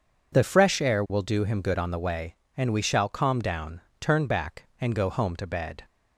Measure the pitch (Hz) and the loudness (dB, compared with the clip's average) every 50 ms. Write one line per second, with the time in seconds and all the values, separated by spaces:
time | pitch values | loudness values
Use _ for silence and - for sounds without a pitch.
0 | _ _ _ _ _ _ - 139 120 - - 185 196 185 - - 151 131 110 101 | _ _ _ _ _ _ 4 4 4 6 6 6 6 6 4 0 0 2 2 2
1 | 104 - 98 101 95 - 110 104 104 98 113 101 90 98 87 85 87 87 87 85 | 0 0 -2 -2 0 0 0 0 0 0 -2 -2 0 0 0 0 -2 -2 -4 -2
2 | 87 90 85 82 82 85 - _ _ _ _ - 131 123 110 107 104 - - 117 | -2 -4 -4 -4 -8 -10 -14 _ _ _ _ -4 -2 0 0 0 0 2 2 2
3 | 101 101 - - 139 135 131 123 104 104 87 82 78 80 85 85 _ _ _ _ | 0 0 -2 0 0 0 0 0 -2 -2 -4 -4 -6 -10 -12 -16 _ _ _ _
4 | - - 151 156 151 113 117 90 76 76 _ - - _ _ _ 127 120 110 110 | 0 0 2 2 2 0 0 -2 -2 -6 _ -16 -20 _ _ _ -4 -2 0 0
5 | 98 92 - - 113 92 87 - - 85 90 87 80 80 78 - - _ _ _ | 0 0 0 -2 -2 -2 -2 -6 -6 -6 -6 -6 -6 -6 -10 -14 -18 _ _ _
6 | _ _ _ | _ _ _